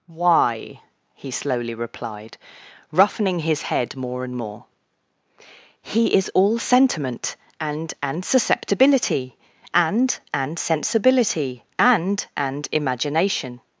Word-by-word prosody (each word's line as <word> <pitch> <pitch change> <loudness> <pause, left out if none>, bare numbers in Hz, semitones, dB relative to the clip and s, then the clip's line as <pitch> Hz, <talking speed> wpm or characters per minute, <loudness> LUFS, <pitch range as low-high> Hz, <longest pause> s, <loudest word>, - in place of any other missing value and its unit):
"Why," 165 -9 +1 0.3
he 135 - -10
slowly 120 -3 -3
replied, 110 -2 -8 0.5
roughening 190 0 +2
his 155 -1 -1
head 120 - -2
more 125 -1 -5
and 125 0 -6
more, 105 -4 -7 1.1
"he 225 +2 +1
is 190 - +2
all 200 +5 +3
sentiment, 230 - +1 0.2
and 155 +1 -4
and 145 +6 -3
susceptibility, 250 - +2 0.4
and 210 +10 +3 0.2
and 135 +5 -2
sensibility, 165 - +1
and 200 -5 +3
and 140 +1 -3
imagination. 145 -1 -1
155 Hz, 100 wpm, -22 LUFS, 130-200 Hz, 1.1 s, all